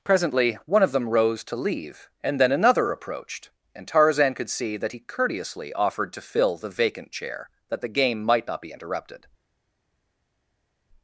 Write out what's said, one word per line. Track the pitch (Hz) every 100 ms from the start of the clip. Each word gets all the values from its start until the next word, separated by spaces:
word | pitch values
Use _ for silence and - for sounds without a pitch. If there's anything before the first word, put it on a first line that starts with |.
Presently | - 190 165 127 120 110
one | - 202
of | 180
them | 131 117
rose | 113 113 113
to | -
leave, | 120 175 135 76 67 - _
and | - 143
then | 127
another | 143 226 196 104
approached, | 82 - 69 - - - _ _
and | - 95
Tarzan | 160 156 147 139
could | 127 113
see | - 113
that | 107 104
he | 120
courteously | - - 254 104 80 90 73
offered | - 104 - 98
to | 104
fill | - - 107 85
the | 104
vacant | 95 113 - -
chair, | - 69 58 - _ _
that | 113
the | 120
game | 110 131 110
might | 107 120 -
not | 80
be | 82
interrupted. | 69 85 87 - - _ _ _ _ _ _ _ _ _ _ _ _ _ _ _ _ _ _